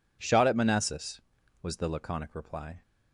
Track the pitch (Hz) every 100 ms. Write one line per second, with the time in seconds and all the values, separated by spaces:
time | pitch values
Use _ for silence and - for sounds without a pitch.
0 | _ _ - 117 127 117 113 107 - 76
1 | - - _ _ _ _ 90 78 85 78
2 | - 85 76 80 - 80 78 87 _ _
3 | _